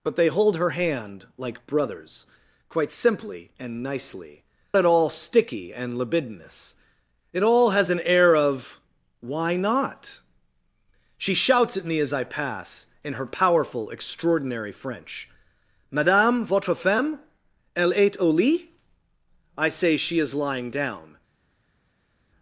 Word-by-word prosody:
But - - -4
they 170 -1 +3
hold 205 +4 +2
her 175 +1 0
hand 120 - -4
like 125 -1 -10
brothers 145 -1 -4 0.4
quite 155 -3 -2
simply 215 - +1
and 120 -2 -10
nicely, 135 - -6 0.3
at 190 - +4
all 165 -2 +4
sticky 160 - +2
and 120 -1 -8
libidinous. 125 - -5 0.6
It 180 +3 -2
all 235 +1 +5
has 200 -2 +3
an 175 -1 0
air 175 -1 +5
of 140 -4 -1 0.4
"Why 165 +7 -3
not?" 225 +9 -3 1.0
She 195 - 0
shouts 240 +5 +5
at 190 -2 -5
me 165 -1 -2
as 145 -1 -1
I 135 -3 -1
pass, 125 - -5 0.2
in 145 -2 -7
her 135 -1 -7
powerful, 170 -9 0
extraordinary 130 -11 -2
French: - - -11 0.6
"Madame 205 - +3
votre 195 -2 0
femme, 220 - 0 0.6
elle 175 0 +2
est 200 0 +3
au 170 - +3
lit?" 325 - +2 0.9
I - - +1
say 165 -4 +2
she 165 +3 +2
is 150 -3 -1
lying 135 -4 -4
down. 80 - -6
165 Hz, 130 wpm, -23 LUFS, 130-195 Hz, 1.0 s, all